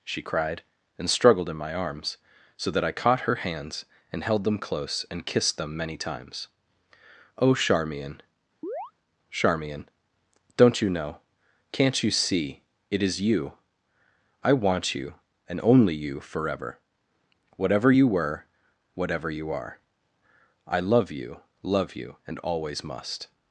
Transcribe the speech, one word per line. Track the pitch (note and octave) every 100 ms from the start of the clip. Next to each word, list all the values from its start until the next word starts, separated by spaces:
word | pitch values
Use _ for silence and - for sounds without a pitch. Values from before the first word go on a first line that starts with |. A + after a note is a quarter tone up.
she | - -
cried, | - E2+ D#2 E2 _ _ _ -
and | F#2
struggled | - B2 F#2+ E2
in | D#2
my | D2+
arms, | E2+ F2 D2 - - _ _ _ _
so | G2
that | E2+
I | E2
caught | - A#2+ B2+
her | -
hands, | B2 F#2+ D#2+ D2 - - _ _
and | F2+
held | - G#2+
them | G2+ G#2
close, | - D#2 D2 - -
and | F2
kissed | - A2+ - -
them | D2+ D#2
many | D#2+ D#2
times. | - D3 B1+ - - _ _ _ _ _ - - _ -
"Oh, | C3
Charmian! | C3 - F2+ D#2 C#2+ C#2+ - _ _ _ _ F4 C#5 B5 _ _ _ _
Charmian! | - G2+ D#2+ D2+ D2 - _ _ _ _ _ _ -
don't | B2 -
you | G2+
know | F2 D2 D#2+ _ _ _ _ _
can't | - C3+ -
you | A2
see | - - F#2+ C#2+ - _ _ _
it | G2+
is | G2 E2+
you | G#2 G2+ C#2 - _ _ _ _ _ _ _ _
I | -
want | C3+ G2 F#2 -
you, | - C2+ - _ _ -
and | F2
only | A2+ C3 G2+
you | D#2 D2 C2+
forever; | - D#2 D#2 C#2 B1 - _ _ _ _ _ _ _ -
whatever | F#2 G#2 B2+
you | C3 C3+
were | F2+ D2+ D#2 - _ _ _ _
whatever | - F2 E2 D#2+
you | D#2 D#2
are | D2 A1+ - _ _ _ _ _ _ _ _ -
I | F2+
love | F#2 A#2 F2+
you | C#2+ A#1+ D#2+ _ _
love | - G2 F2+
you, | - A#1+ - -
and | D#2+
always | - E2 D#2 C2+
must! | D#2 B1+ - - - _ _